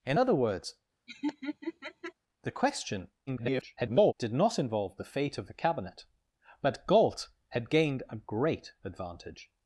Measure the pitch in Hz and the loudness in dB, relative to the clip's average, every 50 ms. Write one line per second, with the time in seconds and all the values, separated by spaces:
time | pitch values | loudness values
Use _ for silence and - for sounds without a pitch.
0 | _ 127 143 226 254 254 208 143 123 110 98 87 - - - _ _ _ _ _ | _ 2 2 4 4 4 4 4 4 2 2 -2 -4 -10 -14 _ _ _ _ _
1 | _ - - - - 294 - _ 262 285 294 _ 285 330 - _ - 311 - _ | _ -20 -12 -6 -6 -6 -6 _ -8 -8 -8 _ -10 -10 -10 _ -14 -14 -14 _
2 | - 320 _ _ _ _ _ _ _ 117 - - - 277 277 - - - - 95 | -14 -14 _ _ _ _ _ _ _ -8 -2 0 0 0 0 -2 -6 -6 -6 -8
3 | 90 - _ _ _ 139 131 123 117 120 135 127 - - _ - 139 113 113 139 | -8 -12 _ _ _ -8 -6 -4 -2 -2 -2 -2 -2 -6 _ -6 -4 2 4 6
4 | 214 160 - - 123 110 110 135 190 226 - - 147 117 110 104 101 95 - - | 6 6 4 0 -4 -2 2 2 2 2 2 0 -2 0 0 -2 -2 -2 -6 -10
5 | 98 - - 139 143 143 - - 98 - - - - 165 165 135 95 85 - - | -12 -8 -4 -4 -4 -2 -4 -8 -10 -10 -10 -2 -2 -2 0 -2 -8 -10 -12 -16
6 | - _ _ _ _ _ _ _ _ - - _ - 139 - - _ - 175 226 | -20 _ _ _ _ _ _ _ _ -20 -12 _ -2 -2 -2 -2 _ 4 6 6
7 | 196 - - - - - _ _ _ _ - 123 117 - - 156 160 147 135 127 | 6 6 2 -6 -14 -14 _ _ _ _ -6 -6 -2 2 2 2 2 2 -2 -4
8 | - - 120 110 _ - 107 107 135 160 127 - - - _ _ - 98 95 - | -6 -10 -12 -12 _ -6 -2 0 0 0 0 -2 -6 -18 _ _ -12 -12 -10 -8
9 | 92 87 85 85 - - 80 - - _ _ _ _ | -10 -10 -10 -12 -14 -16 -16 -16 -20 _ _ _ _